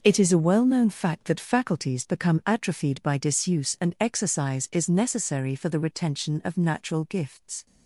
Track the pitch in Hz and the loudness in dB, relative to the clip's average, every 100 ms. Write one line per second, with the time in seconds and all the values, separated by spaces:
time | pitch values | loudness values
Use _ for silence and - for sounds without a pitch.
0 | 208 202 180 180 160 202 254 254 226 - | 4 4 4 4 4 4 4 4 2 2
1 | 180 151 - 160 - 247 - 170 135 127 | -4 -4 -4 -4 0 -2 0 -2 -2 -4
2 | - - 175 160 - 220 - 165 147 131 | -4 0 2 2 2 0 -2 -2 -2 -2
3 | 151 143 151 139 - 175 139 - 175 - | -2 0 0 -2 0 0 -2 -2 -4 0
4 | 233 - 190 - 139 131 - 180 170 175 | -2 -2 -4 -2 -2 -4 -2 -2 0 0
5 | 254 - - 139 131 135 165 151 156 - | 0 -2 -4 -4 -4 -4 -4 -2 -4 -4
6 | 170 139 - 151 185 175 170 151 - 160 | -4 -4 -4 -4 -2 0 0 0 -4 -4
7 | 160 196 143 - - - - _ | -4 -6 -6 -10 -14 -14 -14 _